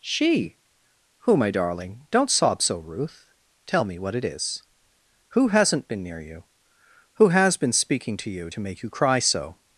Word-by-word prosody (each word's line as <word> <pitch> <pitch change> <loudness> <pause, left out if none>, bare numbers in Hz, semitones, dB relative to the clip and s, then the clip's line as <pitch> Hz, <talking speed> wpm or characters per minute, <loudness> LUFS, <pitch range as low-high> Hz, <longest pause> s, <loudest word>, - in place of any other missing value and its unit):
"She! 315 +1 0 0.6
Who, 230 -4 +3
my 105 - +1
darling? 95 +6 -5
Don't 255 +4 +3
sob - - +3
so, - - +2
Ruth; 80 0 -10 0.4
tell - - 0
me 90 -3 -9
what 95 +5 -7
it 125 - -4
is. - - -5 0.7
Who 255 +3 +3
hasn't 205 - +3
been 105 -5 -7
near 85 -2 -11
you? 80 +2 -16 0.8
who 215 - +9
has 190 0 +5
been 140 -5 -1
speaking 120 -2 0
to 110 - -8
you 90 -3 -10
to 85 +6 -11
make 95 -3 -9
you 115 - -9
cry 130 +4 +2
so?" - - +1
115 Hz, 180 wpm, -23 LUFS, -, 0.8 s, who